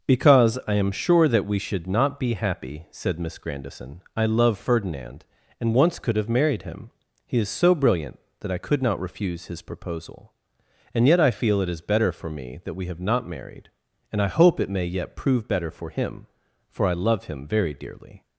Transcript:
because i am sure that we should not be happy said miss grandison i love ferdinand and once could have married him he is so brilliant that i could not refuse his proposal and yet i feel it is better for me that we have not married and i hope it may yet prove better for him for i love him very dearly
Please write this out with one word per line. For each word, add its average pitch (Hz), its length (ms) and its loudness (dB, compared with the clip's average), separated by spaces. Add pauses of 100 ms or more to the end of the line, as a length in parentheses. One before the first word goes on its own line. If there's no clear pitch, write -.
because 127 500 6 (100)
i 107 60 0
am 98 180 2
sure 170 360 4
that 110 180 2
we 101 140 0
should 90 280 -4
not 135 320 0
be 123 140 -2
happy 85 580 -4
said 85 280 -4
miss 82 180 -4
grandison 69 640 -10 (140)
i 113 100 0
love 113 320 2
ferdinand 78 680 -4 (340)
and 113 160 0
once 156 240 4
could 110 160 -2
have 104 140 0
married 123 340 0
him 101 260 -10 (360)
he - 120 -2
is 110 120 0
so 180 260 4
brilliant 92 440 0 (200)
that 92 120 -6
i 92 60 -2
could 135 260 -2
not 110 180 0
refuse 87 480 -6
his 85 140 -8
proposal - 720 -10 (600)
and 117 140 4
yet 170 120 6
i 147 120 4
feel 104 300 0
it 90 80 0
is 85 120 -4
better 104 300 2
for - 180 -10
me 69 340 -10
that 90 100 -8
we 92 120 -6
have 85 160 -8
not 101 260 -2
married 55 420 -12 (420)
and 104 100 -2
i 101 60 2
hope 165 320 4
it 98 100 0
may 95 160 0
yet 87 320 -4
prove 127 300 0
better 87 220 -2
for 80 200 -10
him 64 380 -6 (420)
for 107 180 0
i 90 60 2
love 98 320 0
him 71 200 -8
very 87 280 0
dearly - 500 -14 (140)